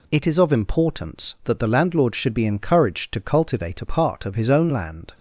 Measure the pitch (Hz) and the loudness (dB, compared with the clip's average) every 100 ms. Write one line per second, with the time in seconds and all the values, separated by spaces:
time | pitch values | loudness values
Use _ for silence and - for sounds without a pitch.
0 | - 151 170 156 170 127 101 - 165 - | 0 0 2 2 4 2 2 0 0 -2
1 | 82 - - - - 117 110 123 175 165 | -12 -4 -6 -4 -4 -2 2 2 2 2
2 | 123 - 123 113 110 104 - 175 123 - | 0 0 -4 -2 -2 -2 2 2 2 0
3 | - 107 - 151 160 123 85 - - - | -6 -6 0 0 0 -4 -6 -8 -2 0
4 | 156 - 107 104 113 143 170 131 82 80 | 0 -2 -6 -2 2 4 2 0 -4 -10
5 | - - | -18 -20